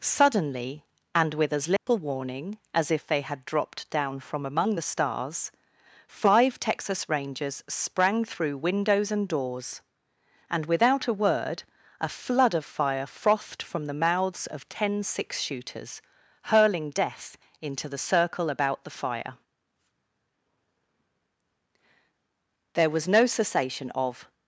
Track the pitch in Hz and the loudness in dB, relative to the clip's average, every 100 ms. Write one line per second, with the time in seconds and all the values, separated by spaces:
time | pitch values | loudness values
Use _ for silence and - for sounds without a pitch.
0 | - - 285 240 151 127 123 151 _ _ | -4 4 4 4 -2 -4 -6 -8 _ _
1 | _ 170 160 151 151 147 147 190 - 226 | _ 0 0 0 0 0 0 0 2 -2
2 | 147 135 131 131 170 214 _ 170 151 156 | 0 -4 -6 -8 -10 -12 _ -2 2 -2
3 | - 147 139 139 - 151 - - - 156 | 0 -2 -2 -8 -2 -2 -2 -10 -4 -2
4 | 143 135 - 147 139 147 202 190 - - | -2 -6 -6 -6 -2 0 0 -2 -4 -2
5 | 139 117 131 170 - _ _ _ _ - | -2 -2 -6 -8 -10 _ _ _ _ -20
6 | _ - 196 214 262 - - - - 190 | _ 2 6 8 6 2 -4 -2 -4 -6
7 | - 147 139 131 143 - - - - - | -2 -2 -2 -4 -6 -6 -10 -8 -4 2
8 | 185 226 220 - 156 139 160 202 202 202 | 2 2 -2 -2 -2 0 0 0 2 2
9 | 202 208 202 156 127 127 - - _ _ | 2 -2 0 -2 -2 -6 -10 -16 _ _
10 | _ _ _ _ _ 165 151 165 240 262 | _ _ _ _ _ -4 0 4 4 4
11 | 254 202 208 131 127 160 - _ _ _ | 0 0 2 2 -2 -6 -12 _ _ _
12 | 151 - - 247 254 170 - - 143 135 | -6 -6 0 4 4 2 -4 -2 0 0
13 | 139 - 214 214 - - - 165 147 147 | -6 0 2 2 0 -14 -8 -6 -4 0
14 | 165 180 190 - - 135 - - 208 208 | 2 2 0 -4 -10 -10 -12 -4 -2 -2
15 | 202 - - - - 127 - - 120 - | -4 -6 -6 -8 -6 -8 -8 -12 -12 -16
16 | _ _ _ _ - 220 214 180 151 165 | _ _ _ _ 4 6 6 2 -2 -2
17 | 165 - - - _ _ 151 139 143 135 | -2 -4 -18 -20 _ _ -8 -6 -8 -8
18 | - 180 170 - 165 139 139 - - - | 2 2 2 0 -4 0 0 -2 -10 -8
19 | 135 117 - 123 _ _ _ _ _ _ | -6 -4 -8 -14 _ _ _ _ _ _
20 | _ _ _ _ _ _ _ _ _ _ | _ _ _ _ _ _ _ _ _ _
21 | _ _ _ _ _ _ _ _ _ _ | _ _ _ _ _ _ _ _ _ _
22 | _ _ _ _ _ _ _ - 160 156 | _ _ _ _ _ _ _ 2 2 2
23 | 170 214 240 - 214 151 131 - 127 131 | 4 4 6 2 0 0 0 -6 -6 -4
24 | 127 120 - _ | -4 -6 -20 _